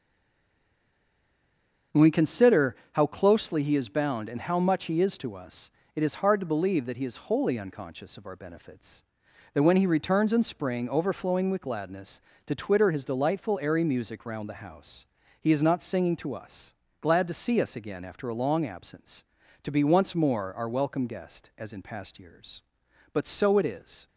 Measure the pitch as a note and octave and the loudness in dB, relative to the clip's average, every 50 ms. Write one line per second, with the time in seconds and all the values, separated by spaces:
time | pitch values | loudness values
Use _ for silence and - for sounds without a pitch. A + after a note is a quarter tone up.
0 | _ _ _ _ _ _ _ _ _ _ _ _ _ _ _ _ _ _ _ _ | _ _ _ _ _ _ _ _ _ _ _ _ _ _ _ _ _ _ _ _
1 | _ _ _ _ _ _ _ _ _ _ _ _ _ _ _ _ _ _ _ D3 | _ _ _ _ _ _ _ _ _ _ _ _ _ _ _ _ _ _ _ 6
2 | D3+ D#3+ D3+ F3 D#3+ - - - A#3+ B3 A3 D#3+ C#3+ B2+ - - _ _ _ D#3 | 8 8 8 4 2 2 4 6 6 8 8 6 4 2 -2 -8 _ _ _ 0
3 | D3+ - - - - G3 G#3+ A3 - - F3 D#3 C#3+ D3 D3 C#3+ B2+ G#2+ _ D3+ | 0 0 2 2 4 4 4 4 2 -2 -2 -2 0 2 0 0 0 -2 _ -2
4 | D3 D3 C3 A2+ G#2+ G#2 B2 A#2 - - F3 F3 F3+ F#3+ F#3+ F3 - - E3 E3 | -2 0 -2 -4 -6 -8 -8 -8 -6 -2 -2 0 2 2 0 0 -2 -4 0 0
5 | F#3 G3 - - - A#2+ G2 F#2 F2+ - - - - - _ _ _ _ _ D#3 | 0 0 -2 -6 -10 -10 -10 -10 -16 -16 -16 -18 -18 -18 _ _ _ _ _ -2
6 | D3+ D3+ - - - G3+ G#3+ G3+ F#3+ D#3+ D#3 D3+ F3+ G3 G3 D3+ A#2+ B2 A#2+ A2+ | -2 -2 -2 2 2 2 2 2 0 -2 -2 0 0 0 0 0 -2 -4 -6 -6
7 | C3+ B2 - - - - G#3 C4+ C#4 F#3 B2+ A2 G2 F#2+ - - G2 E2+ E2 - | -6 -6 -6 -12 -4 -2 0 0 0 0 -2 -2 -6 -10 -10 -12 -14 -12 -12 -14
8 | G2+ F#2 - - F#2+ G2 F#2 F2+ G2 F2 E2+ - - - F2 G2 - - - - | -16 -14 -16 -14 -14 -14 -14 -12 -14 -16 -16 -16 -18 -20 -20 -20 -18 -18 -18 -18
9 | _ _ _ _ _ _ _ - - - _ C#3+ C#3+ E3 F#3 F#3+ G3 F3+ E3 D3+ | _ _ _ _ _ _ _ -20 -20 -4 _ 4 4 6 6 6 4 4 2 0
10 | - - F#3+ G3+ G#3+ G3+ A3+ A#3 A3 - - _ D3 C3 A#2+ A#2+ A#2+ A#2+ B2 D#3 | 2 2 2 2 4 4 2 2 0 0 -4 _ -4 -2 -2 -2 -2 0 0 0
11 | E3+ G3 F#3 - - F#3 F3+ F#3 F#3 F#3+ F#3+ F#3 - C3+ A#2+ G#2 G2 F2+ F#2+ G2 | 0 0 -4 -2 -2 -2 0 0 0 -2 -2 -4 -4 -6 -6 -6 -6 -10 -12 -14
12 | G2 - - - _ _ _ _ _ - D3 - - - G3+ G#3 G#3+ F#3+ D#3 C#3+ | -14 -16 -18 -20 _ _ _ _ _ -6 -6 -6 0 2 4 4 4 4 2 0
13 | C3 - C3+ B2+ C3+ D#3+ G3 F#3+ - A3+ G#3 F#3 C#3+ D3 D#3+ E3 E3+ D#3+ C3 B2 | -2 -4 -2 0 0 0 0 -2 -2 -4 -4 -2 0 0 0 2 2 2 0 0
14 | A2+ - A2+ G#2 - A#2 A2 A2 G#2 G#2 G2+ - A2 F2 D#2+ D2+ - - - - | -2 -4 -10 -12 -10 -8 -8 -8 -8 -10 -12 -14 -14 -16 -16 -18 -18 -18 -18 -18
15 | - _ _ _ _ _ _ _ _ D#3+ D#3+ C#3+ D#3 D#3+ F3 F3 - - - F#3 | -20 _ _ _ _ _ _ _ _ 2 4 4 4 2 2 2 0 -2 0 2
16 | F3+ F3 E3+ - - D3 A#2 F#2 - - - - - - _ _ _ _ _ _ | 2 2 0 -2 -4 -8 -8 -8 -10 -14 -18 -18 -18 -18 _ _ _ _ _ _
17 | - D3+ E3 F3+ F#3 E3 E3 - - - A#3+ G#3+ C3 - - A#2+ G#2 G#2+ G2 F2+ | 0 2 2 2 2 -2 -4 -4 -2 0 2 2 0 0 -4 -10 -10 -10 -10 -10
18 | F2+ F#2 F2 - - A#2+ A2+ A#2 B2+ C#3 D3+ E3 D#3 A2+ F#2 E2+ - - - - | -10 -12 -12 -8 -8 -6 -4 -2 0 0 0 0 0 -4 -6 -12 -14 -14 -16 -16
19 | _ - - - - _ _ _ _ _ _ _ _ D3+ C#3 D3 D3 C#3+ E3+ F#3 | _ -18 -18 -18 -18 _ _ _ _ _ _ _ _ -2 0 2 4 6 4 4
20 | F#3+ - - E3+ D#3+ C#3+ B2 G#2+ G2 F#2+ F#2 A#2 A#2 A#2 A#2+ B2+ C#3+ C#3 - C#3 | 4 2 0 0 2 2 2 0 -4 -6 -6 -6 -6 -4 -2 -2 -4 -2 -2 -4
21 | B2+ A2+ A2+ F#2+ D#2+ - - - _ - _ - A2+ G#2 A2 G2 F2+ - A#2 G#2+ | -4 -4 -6 -12 -12 -14 -18 -20 _ -20 _ -14 -12 -12 -12 -14 -12 -10 -12 -12
22 | G2 - - - F#2+ E2 E2+ - - - - - _ _ _ _ _ _ _ _ | -12 -12 -16 -18 -20 -20 -20 -20 -20 -20 -20 -20 _ _ _ _ _ _ _ _
23 | _ _ _ - - - - - G#3 G3+ G3+ G#3 F3+ C3 F#2+ D#2+ - - - - | _ _ _ -4 -4 -2 -2 2 4 4 4 4 4 2 -4 -8 -14 -16 -18 -18
24 | - _ _ | -18 _ _